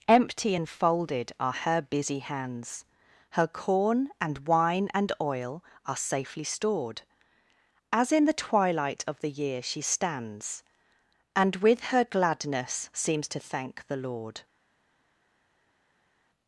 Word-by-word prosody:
Empty 225 -2 +6
and 165 -3 -2
folded 165 -8 0
are 130 0 0
her 165 +5 +1
busy 145 0 -2
hands; 125 -3 -7 0.5
Her 170 - +4
corn 210 - +1
and 145 -4 -4
wine 170 +4 +4
and 200 0 +2
oil 135 +1 -3 0.2
are 135 - -4
safely 140 +3 -3
stored, 150 - -2 0.9
As 240 +2 +4
in 310 -1 +6
the 310 0 +3
twilight 175 - +2
of 150 -4 -6
the 155 - -3
year 140 -3 -4
she 150 +5 -4
stands, 130 - -2 0.7
And 190 0 +5
with 225 +6 +4
her 250 -2 +5
gladness 150 - 0
seems 155 -3 0
to 150 - -5
thank 130 -3 -8
the 140 - -4
Lord. 120 -4 -8
155 Hz, 125 wpm, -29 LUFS, 135-195 Hz, 0.9 s, Empty